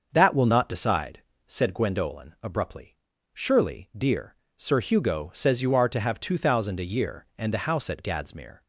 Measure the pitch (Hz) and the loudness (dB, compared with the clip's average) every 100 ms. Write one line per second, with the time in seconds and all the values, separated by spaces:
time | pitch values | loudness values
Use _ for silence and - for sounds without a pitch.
0 | _ 143 185 143 120 117 - - 120 87 | _ 4 4 4 4 4 2 0 2 2
1 | 76 - _ _ _ - 120 92 107 95 | -2 -14 _ _ _ 0 0 2 0 0
2 | 80 71 69 _ 110 87 90 - - _ | -4 -6 -18 _ -6 -4 -4 -8 -20 _
3 | _ _ _ - - 262 95 60 92 104 | _ _ _ -10 2 4 2 -4 -16 -4
4 | 135 87 52 _ _ _ - 131 - 220 | 0 0 -4 _ _ _ 0 0 2 2
5 | 117 78 78 - 139 123 131 131 123 120 | 2 -2 -4 0 0 2 2 2 2 0
6 | 113 113 - 180 151 120 101 92 90 113 | -2 -4 -4 -2 0 0 0 -4 -4 -2
7 | 92 71 _ - 110 104 156 160 - 87 | -4 -6 _ -6 -4 -2 -2 -2 -2 -4
8 | - 80 73 - 58 - | -4 -4 -6 -12 -16 -20